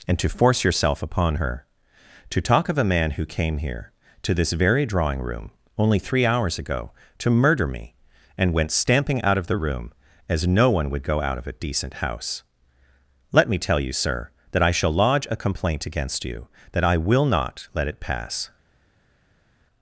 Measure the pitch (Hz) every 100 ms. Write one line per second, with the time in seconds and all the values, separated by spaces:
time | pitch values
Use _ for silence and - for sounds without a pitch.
0 | - 87 87 - 123 123 95 - 78 71
1 | 78 - 85 78 67 60 _ _ _ _
2 | - - - - - 123 170 147 107 87
3 | 80 78 78 - 80 76 73 58 50 _
4 | _ _ - 87 85 82 90 127 135 95
5 | 76 67 62 58 52 _ _ - 110 101
6 | - 131 120 120 95 - - 65 57 _
7 | - _ 120 120 139 156 73 62 55 _
8 | _ _ _ - 92 82 78 - - 127
9 | 139 131 98 98 87 110 78 64 57 _
10 | _ _ - 82 90 95 127 92 71 69
11 | 65 76 69 64 65 - 73 71 69 -
12 | 67 57 - - _ _ _ _ _ _
13 | _ _ _ - 147 92 - 78 65 -
14 | - 62 57 _ _ 92 87 85 85 80
15 | 113 143 - 107 101 92 87 76 - 80
16 | 65 - 62 57 - - - 92 87 87
17 | 82 127 143 87 62 - - - 71 -
18 | - 62 57 - - _ _ _ _ _
19 | _ _ _ _ _ _ _ _